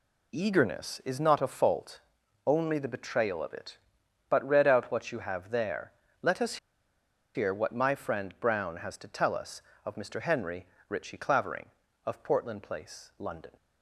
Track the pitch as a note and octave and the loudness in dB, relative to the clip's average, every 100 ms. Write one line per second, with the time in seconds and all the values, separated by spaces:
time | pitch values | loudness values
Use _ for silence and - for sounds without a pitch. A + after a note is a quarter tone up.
0 | _ _ _ C#3 G#3 F#3+ A2 C2+ - - | _ _ _ -4 2 4 4 2 -8 -8
1 | - C3 D#3+ C#3+ C3+ - A2+ D#2+ - - | -6 2 4 6 4 4 4 4 -4 -20
2 | _ _ _ _ - D#3 D#3+ D3+ C3+ B2 | _ _ _ _ 2 2 2 -2 -4 -8
3 | - B2+ G#2+ E2+ C#2+ - - - _ _ | -2 0 0 0 -6 -8 -14 -18 _ _
4 | _ _ _ C3+ C3 C#3+ C#3+ B2+ - A#2 | _ _ _ 0 4 6 8 6 4 -4
5 | - A#2 G2+ F#2 F#2 A#2+ G#2 B1+ - _ | -4 -8 -6 -6 -2 -2 -2 -4 -8 _
6 | _ _ D#3 F#3 A#3+ - _ _ _ _ | _ _ -2 0 -4 -6 _ _ _ _
7 | _ _ _ - G2+ G2 G#2+ A#2+ C3 C#3 | _ _ _ -2 -2 0 -2 2 0 0
8 | - G#2+ G2 - A#2 G#2+ F#2 E2+ G2 - | -2 -4 -4 -2 0 2 -2 -6 -10 -12
9 | G2 - D3+ F#2+ - - _ _ - A2 | -16 0 0 0 -6 -16 _ _ -10 -8
10 | G#2 A2+ C3 D3+ F2 F2 - _ _ G2+ | -8 -6 0 0 0 -8 -12 _ _ -6
11 | - G2 - C3 G2 - - _ _ _ | -6 -10 2 2 2 -8 -12 _ _ _
12 | - - - C#3+ A#2 G2+ - E2+ - - | -10 -8 0 0 0 -12 -8 -10 -10 -18
13 | - _ G2 E2 - _ _ _ | -20 _ -10 -10 -14 _ _ _